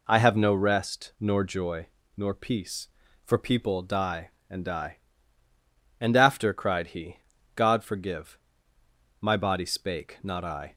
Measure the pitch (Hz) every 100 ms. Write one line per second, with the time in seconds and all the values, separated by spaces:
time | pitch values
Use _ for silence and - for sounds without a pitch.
0 | - 113 117 107 104 98 101 101 - -
1 | - _ 104 101 95 95 87 82 85 _
2 | _ - 101 98 - 117 87 - - _
3 | _ _ - 117 - 123 110 92 90 98
4 | 95 85 85 _ _ 95 90 82 73 -
5 | _ _ _ _ _ _ _ _ _ _
6 | 117 123 135 - 110 95 104 90 85 87
7 | 80 - _ _ _ - 113 113 - 101
8 | 95 82 - - _ _ _ _ _ _
9 | _ _ 104 107 98 92 87 - 98 82
10 | - - 98 90 87 73 71